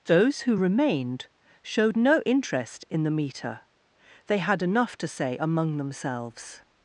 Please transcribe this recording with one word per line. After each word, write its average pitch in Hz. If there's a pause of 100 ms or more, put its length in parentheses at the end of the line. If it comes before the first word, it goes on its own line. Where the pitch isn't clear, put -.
Those 202
who 233
remained 185 (340)
showed 220
no 269
interest 214
in 160
the 156
meter. 139 (640)
They 208
had 185
enough 214
to 160
say 127
among 160
themselves. 131 (200)